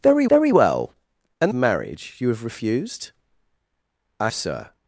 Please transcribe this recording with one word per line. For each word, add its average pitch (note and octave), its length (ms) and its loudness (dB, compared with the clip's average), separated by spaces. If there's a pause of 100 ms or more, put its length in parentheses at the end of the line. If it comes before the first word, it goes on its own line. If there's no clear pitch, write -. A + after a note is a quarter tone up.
"Very C#4 260 4
very D4+ 200 4
well E2 440 2 (460)
and D#3+ 140 0
marriage A2 680 -4
you B2 100 -2
have A2+ 160 -4
refused?" A#2 680 -6 (1080)
"I G#2+ 120 0
sir." B1 380 -10 (180)